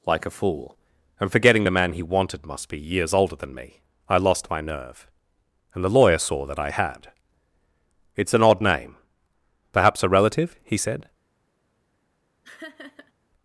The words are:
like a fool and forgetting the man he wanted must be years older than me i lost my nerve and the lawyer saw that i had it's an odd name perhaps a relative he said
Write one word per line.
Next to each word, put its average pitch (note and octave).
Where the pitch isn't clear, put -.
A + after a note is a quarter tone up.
like E2
a E2+
fool D#2
and F#2+
forgetting A2+
the G2
man F2+
he F2
wanted F2
must C#2+
be D#2
years D#2+
older F#2+
than C#2
me B1+
i F#2
lost F#2+
my D#2+
nerve C#2+
and F2+
the F#2+
lawyer G#2+
saw C#2+
that C#2+
i D2
had C#2+
it's G#2
an A2+
odd G#2+
name E2
perhaps G2+
a F#2
relative G#2+
he -
said -